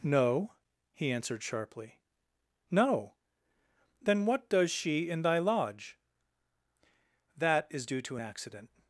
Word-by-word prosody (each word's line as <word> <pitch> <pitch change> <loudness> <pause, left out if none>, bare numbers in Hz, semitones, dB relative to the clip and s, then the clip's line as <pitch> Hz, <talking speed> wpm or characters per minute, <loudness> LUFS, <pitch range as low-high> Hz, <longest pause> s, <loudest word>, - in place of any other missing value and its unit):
"No?" 140 - +3 0.4
he 145 -5 -2
answered 120 -2 -4
sharply. 110 -1 -8 0.7
"No!" - - +3 0.9
"Then 205 0 +3
what 245 +2 0
does 180 -4 +4
she 165 -1 -1
in 165 -1 -3
thy 170 0 +4
lodge?" 170 - -1 1.4
"That 155 -1 +3
is 140 -5 -6
due 130 +1 -3
to 130 - -8
an 120 - -6
accident. 110 -3 -11
150 Hz, 120 wpm, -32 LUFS, 120-175 Hz, 1.4 s, does